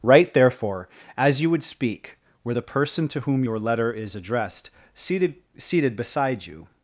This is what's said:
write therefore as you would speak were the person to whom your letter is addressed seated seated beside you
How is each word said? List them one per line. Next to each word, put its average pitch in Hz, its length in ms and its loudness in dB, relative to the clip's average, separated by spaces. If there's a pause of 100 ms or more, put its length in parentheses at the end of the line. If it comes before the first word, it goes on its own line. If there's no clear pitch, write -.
write 147 300 8
therefore 110 540 2 (300)
as 135 240 2
you 165 80 2
would 165 140 0
speak - 540 -6 (260)
were 120 120 -4
the 117 80 0
person 143 480 -2
to 139 120 -8
whom 131 240 0
your 113 180 -2
letter 117 340 0
is 107 220 -10
addressed 104 540 -6 (240)
seated 185 420 -2 (220)
seated 135 380 0
beside 120 520 -4
you 78 200 -18 (160)